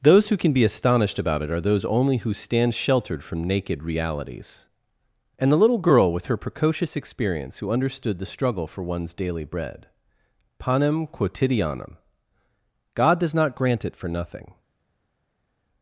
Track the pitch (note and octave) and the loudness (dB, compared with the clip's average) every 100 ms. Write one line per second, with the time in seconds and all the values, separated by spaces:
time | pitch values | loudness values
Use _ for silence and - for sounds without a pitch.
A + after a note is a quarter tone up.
0 | C#3+ F#3+ G#3 G3+ D#3+ C3 A2 - B2+ B2 | 8 6 4 0 2 4 2 2 2 2
1 | G#2 - E2+ D2+ D2+ E2+ F#2 G#2 G2 A2+ | 2 0 -2 -2 -2 -2 2 0 0 0
2 | C#3 B2+ A2+ G2+ - A#2 A#2+ A2+ - C3 | 2 0 -2 -6 -2 2 2 0 0 0
3 | - D2+ - E2 E2+ G2 - D#2 D#2+ D#2+ | 0 -8 -6 -4 0 -2 -2 -4 -2 -2
4 | E2 D2+ C2 A1+ - - _ _ _ _ | -2 -4 -8 -12 -16 -20 _ _ _ _
5 | _ _ _ _ C3 D#3 A3+ A#3+ E3 C3 | _ _ _ _ 2 4 4 4 4 6
6 | F#2+ E2+ - A2+ A#2 - D#3 D#3 E3 - | 6 2 -2 -4 -4 -2 -2 0 -4 -6
7 | - - G#2 D#2+ C2+ - G2 A#2+ C3+ - | -10 -4 -2 -2 -6 -8 -2 0 -2 -2
8 | A#2 F2+ F#2 - B2+ G2 D#2+ - F2 F2 | -4 -4 -8 -2 -2 -2 -6 -6 -4 -4
9 | E2+ - F#2 E2 D2+ E2+ C#2+ - - _ | -4 -4 -4 -4 -6 -6 -6 -10 -20 _
10 | _ _ _ _ _ _ - C3 D3 D#3+ | _ _ _ _ _ _ -2 2 2 0
11 | D#3 - F#2+ - C3 B2 D#2+ C2 G1+ - | -4 -2 -4 0 0 2 0 -4 -12 -18
12 | _ _ _ _ _ _ _ _ _ - | _ _ _ _ _ _ _ _ _ 0
13 | C3 E3+ E3+ D#3+ D3+ - B2+ A#2 G2+ - | 2 2 0 0 0 0 0 0 -4 -6
14 | F2+ E2+ E2+ - - - _ _ _ _ | -6 -4 -6 -10 -16 -20 _ _ _ _
15 | _ _ _ _ _ _ _ _ | _ _ _ _ _ _ _ _